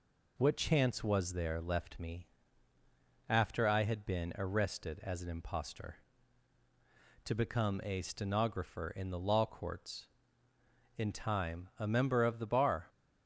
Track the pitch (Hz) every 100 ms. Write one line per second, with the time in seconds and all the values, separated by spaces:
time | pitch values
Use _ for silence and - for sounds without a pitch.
0 | _ _ _ - 135 - - 156 127 -
1 | 107 101 90 90 82 82 85 87 - -
2 | 82 87 - _ _ _ _ _ _ _
3 | _ _ - 113 110 - 110 107 104 107
4 | 104 90 85 - 95 104 98 - 85 76
5 | - 87 87 82 - 85 - - - -
6 | _ _ _ _ _ _ _ _ _ _
7 | - - - 110 113 120 107 98 104 95
8 | 90 - 98 101 113 95 87 - 82 -
9 | 92 87 95 107 110 - 85 85 - -
10 | - _ _ _ _ _ _ _ _ -
11 | 107 - 117 101 85 85 92 - 107 117
12 | 135 127 117 113 110 123 139 80 - _
13 | _ _